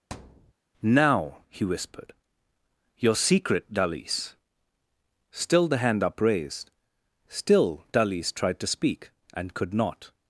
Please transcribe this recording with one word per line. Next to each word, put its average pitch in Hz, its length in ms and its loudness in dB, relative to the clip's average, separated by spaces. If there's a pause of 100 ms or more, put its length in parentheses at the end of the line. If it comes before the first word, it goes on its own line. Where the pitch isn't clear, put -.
(800)
"Now," 113 680 2
he - 160 -6
whispered, - 480 -6 (840)
"your 113 180 2
secret, 170 560 0
Dalis!" - 640 -4 (960)
Still 170 360 2
the 139 100 0
hand 110 260 0
upraised, 92 680 -2 (600)
still 113 640 0
Dalis 98 400 0
tried 92 260 -2
to 98 60 -6
speak, - 440 -4 (220)
and 90 220 -8
could 90 180 -6
not. 107 400 -4 (180)